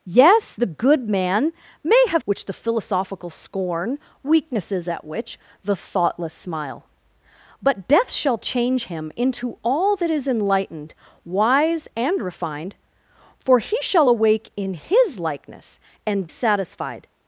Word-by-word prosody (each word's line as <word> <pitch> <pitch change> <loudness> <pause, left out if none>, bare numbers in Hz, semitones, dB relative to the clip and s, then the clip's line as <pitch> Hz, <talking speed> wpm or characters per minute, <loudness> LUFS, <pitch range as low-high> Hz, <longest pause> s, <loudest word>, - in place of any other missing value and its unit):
Yes, 295 - +6
the 240 - +1
good 245 - +2
man 200 - +1 0.3
may - - +6
have 330 -4 +1
which 200 - -1
the 195 - -6
philosophical 195 -5 -3
scorn, 185 - -4 0.2
weaknesses 250 - 0
at 170 -2 -5
which 230 +10 -7 0.3
the 200 0 0
thoughtless 175 -2 -2
smile; 160 -4 -7 0.7
but 240 -10 0
death 330 - +4
shall 270 -5 +2
change 245 +2 0
him 155 -3 -7
into 245 -1 -2
all 345 - +2
that 345 -3 -1
is 295 -4 -1
enlightened, 195 - -1 0.3
wise, 270 - +2
and 275 +12 0
refined, 175 -2 -6 0.6
for 255 -2 +5
he 430 - -2
shall 310 -9 +4
awake 220 -2 +3
in 195 -2 -4
"His" 360 - +2
likeness, 160 -4 -7 0.3
and 200 -4 -1
"satisfied." 205 -5 -2
220 Hz, 130 wpm, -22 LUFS, 185-275 Hz, 0.7 s, Yes